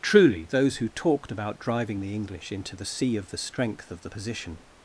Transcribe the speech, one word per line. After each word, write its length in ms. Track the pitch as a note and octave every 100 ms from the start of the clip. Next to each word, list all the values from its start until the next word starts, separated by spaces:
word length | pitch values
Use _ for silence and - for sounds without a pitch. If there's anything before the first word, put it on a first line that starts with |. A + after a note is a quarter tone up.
Truly, 440 | - G#3 E3+ F#2
those 320 | D#2+ C3 C3+ -
who 120 | A2+
talked 420 | - E3+ C#3+ -
about 280 | G#2+ G#2 G2+
driving 420 | - A#2 A2 G2+
the 160 | G2
English 380 | G#2+ G2+ F2 -
into 240 | G2 F#2 F#2
the 80 |
sea 320 | G2+ - B2+ A2
of 140 | G2
the 80 | -
strength 520 | - - A#2+ - -
of 120 | F2
the 80 | G2
position. 500 | A2+ G#2 - F2 D#2+ - -